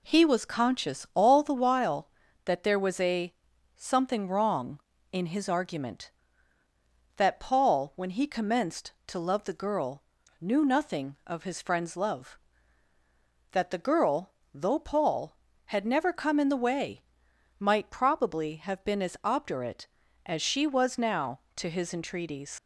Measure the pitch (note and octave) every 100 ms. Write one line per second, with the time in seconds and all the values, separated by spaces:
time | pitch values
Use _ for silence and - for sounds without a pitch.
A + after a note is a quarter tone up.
0 | - D#4 E4 A#3 - - A#3+ B3+ D#3 C3+
1 | - - G#3+ C#4+ D4 C4 B3+ B3+ G#3+ D3
2 | - _ _ _ - F3+ G#3 G3+ F#3+ F3+
3 | F3+ F3+ F3 _ _ _ _ _ - C4
4 | C4 A#3+ F#3+ G3 A3 D#3+ B2 C#3+ _ _
5 | _ F#3 F3 G3 G3 F3 F3+ D#3+ B2+ -
6 | - _ _ _ _ _ _ _ _ _
7 | _ - F#3+ - - C4 C4+ C#3+ C#3+ -
8 | F#3 F#3 C#4+ - G#3 A#3+ F3+ - - _
9 | - F#3 E3+ G3+ G#3 E3+ G3 G3+ C3 C#3+
10 | _ _ _ _ F3 C4+ D4 B3+ - D#3
11 | C3+ C#3+ - E3+ F#3+ E3+ - F3 E3+ F3
12 | G#3 C#3 - - _ _ _ _ _ _
13 | _ _ _ _ _ F#3+ E3+ F3+ B3 D#4+
14 | G3 D3 F#3 _ _ C#3 F3+ D4+ - D4+
15 | C#4 B2 D3+ _ _ _ - G#3 G#3 C#4
16 | F4+ E4+ D4 D4 C#4 C#4 A#3+ C#4 E3 G2
17 | _ _ _ _ _ _ G3+ G#3+ - -
18 | C4 D#4 G#3+ D#3+ D#3 D#3 G3 F#3+ - G3+
19 | F3+ - G3+ C4+ - C#3 A#2+ - - _
20 | _ _ - D#3+ - C4+ D4+ C4 B3+ B3
21 | A#3 F3+ C3+ B2 _ - F3 F3 E3+ E3+
22 | D#3+ F3 E3+ C#3 C#3+ -